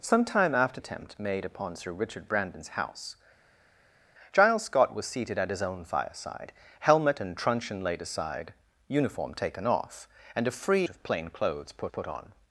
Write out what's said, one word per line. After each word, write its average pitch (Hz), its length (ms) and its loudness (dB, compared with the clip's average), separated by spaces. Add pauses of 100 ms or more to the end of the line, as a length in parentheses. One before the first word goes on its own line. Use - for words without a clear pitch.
Some 233 220 4
time 185 300 2
after 127 260 2
attempt - 440 -12
made 98 240 -2
upon 92 320 -8
Sir 90 160 -8
Richard 98 340 -6
Brandon's 92 420 -2
house, - 480 -8 (1160)
Giles 220 300 6
Scott - 320 4
was 104 100 -4
seated 110 320 -4
at 95 140 0
his 95 100 -2
own 92 240 -4
fireside, - 680 -6 (260)
helmet 151 420 6
and 92 160 -4
truncheon 117 460 0
laid 87 180 -2
aside, 80 540 -6 (320)
uniform 123 480 0
taken 95 320 -4
off, - 400 -2 (280)
and 117 120 2
a 120 40 2
free 190 380 2
of - 140 -14
plain 82 260 -2
clothes 78 440 -2
put - 200 -6
put 95 200 -6
on. 78 280 -10 (160)